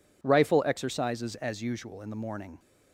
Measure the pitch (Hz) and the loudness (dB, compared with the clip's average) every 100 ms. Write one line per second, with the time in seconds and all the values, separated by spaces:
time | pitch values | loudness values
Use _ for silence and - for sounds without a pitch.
0 | _ _ 135 143 147 160 143 - 131 - | _ _ 4 6 8 4 4 -2 -4 -2
1 | 123 120 117 - 123 104 117 117 113 98 | -2 -2 -6 -6 -8 -4 -4 -4 -8 -12
2 | 107 107 110 104 92 82 _ _ _ | -8 -6 -6 -6 -10 -16 _ _ _